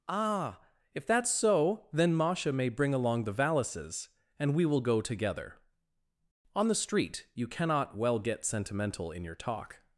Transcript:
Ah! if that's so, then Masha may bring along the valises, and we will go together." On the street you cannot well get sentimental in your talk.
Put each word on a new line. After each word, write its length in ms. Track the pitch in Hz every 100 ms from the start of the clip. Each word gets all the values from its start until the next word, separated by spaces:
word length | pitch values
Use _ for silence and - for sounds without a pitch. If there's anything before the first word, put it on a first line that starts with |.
| -
Ah! 520 | 190 214 208 139 95 _ _ _
if 100 | -
that's 240 | - 233 240
so, 580 | - 220 185 160 214 -
then 220 | 151 170
Masha 360 | 165 160 180 156
may 180 | 131 127
bring 220 | 113 143
along 340 | 135 120 117
the 60 | 110
valises, 760 | 101 143 156 113 85 78 - - _ _ _
and 160 | 147
we 100 | 147
will 160 | 165 143
go 180 | 120 113
together." 600 | 107 104 104 85 67 - _ _ _ _ _ _ _ _ _
On 140 | 196 226
the 60 |
street 520 | 208 - 202 85 - -
you 120 | - 117
cannot 500 | - 165 151 -
well 240 | 98 120 117
get 260 | 110 107
sentimental 680 | - 110 98 101 104 - 85
in 140 | 87
your 100 | 85
talk. 460 | 82 - 107 - - _